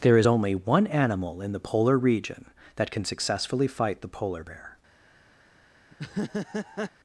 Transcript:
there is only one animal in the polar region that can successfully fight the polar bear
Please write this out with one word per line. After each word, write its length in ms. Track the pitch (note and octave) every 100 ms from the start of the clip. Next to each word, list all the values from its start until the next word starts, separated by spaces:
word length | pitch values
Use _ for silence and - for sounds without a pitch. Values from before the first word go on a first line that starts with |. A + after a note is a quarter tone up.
there 160 | B2+ A#2
is 100 |
only 300 | A2 A#2 G2+
one 320 | F#2+ F#2 D#3 G#3
animal 540 | D3+ B2+ G2 F2 F2
in 100 | G2+
the 80 | G2
polar 400 | - A2+ A#2 C3+
region 520 | B2+ A2 F#2+ - - _ - -
that 160 | G#2+
can 100 | A2+
successfully 640 | F#2+ - - G2+ - B2+ C3+
fight 340 | - A2+ F#2
the 80 | G2
polar 360 | - G2+ E2+
bear 320 | E2 D#2+ - - _ _ _ _ _ _ _ _ _ _ _ _ D3+ G3 G3+ G#3 - G#3+ - - G#3+ _